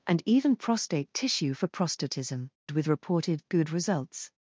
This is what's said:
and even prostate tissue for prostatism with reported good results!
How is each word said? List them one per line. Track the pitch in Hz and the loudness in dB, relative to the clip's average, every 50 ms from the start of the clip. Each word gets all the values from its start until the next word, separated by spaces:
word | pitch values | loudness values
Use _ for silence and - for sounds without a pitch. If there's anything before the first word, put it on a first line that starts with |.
| _ | _
and | - 175 165 - | 2 2 2 4
even | - 233 269 262 294 247 | 4 4 4 6 4 0
prostate | - - - 226 214 - - 175 147 139 _ _ | 2 0 -2 0 -2 -2 -2 -2 -2 -2 _ _
tissue | - 262 254 - - 160 135 135 | -4 -2 -2 0 0 0 -2 0
for | - - | -2 -4
prostatism | 170 - - 202 156 - - 151 135 - 143 131 - 135 127 123 135 _ _ _ - | -4 -2 -2 -2 -2 0 -4 -4 -4 -4 -6 -6 -6 -6 -6 -6 -10 _ _ _ -4
with | 147 156 147 | -2 -2 2
reported | 156 151 - - - 175 165 - - 165 147 _ _ | 2 0 0 0 0 0 0 2 0 -2 -4 _ _
good | - 170 160 151 | 0 0 2 2
results! | 160 180 - - 190 143 131 - - - - - _ _ _ | -2 -4 0 0 -2 -2 -2 -6 -12 -16 -16 -16 _ _ _